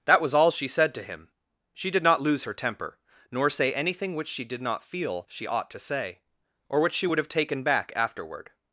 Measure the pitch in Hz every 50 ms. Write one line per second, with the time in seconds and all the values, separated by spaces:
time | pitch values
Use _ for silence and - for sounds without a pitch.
0 | _ - 156 160 160 139 143 147 160 170 165 - 143 127 - - 156 143 - 117
1 | 98 - 90 78 80 _ _ _ _ _ _ _ _ _ _ - - 185 180 190
2 | 160 170 165 - 139 151 147 131 - 117 104 - - 120 107 - 82 76 _ _
3 | _ _ _ _ _ _ 120 123 139 147 143 - 139 127 - 135 151 175 175 -
4 | 196 190 175 156 156 - - - 123 117 127 120 127 123 110 - - _ - 180
5 | 170 123 90 87 - _ - - 113 - 117 113 - _ - 104 - - 147 135
6 | 113 92 90 _ _ _ _ _ _ _ _ _ _ _ 139 151 160 170 - -
7 | 196 180 160 156 147 - - 160 151 - 151 135 131 147 139 113 95 - - 104
8 | 117 113 - - 85 78 78 76 - - _ _ _ _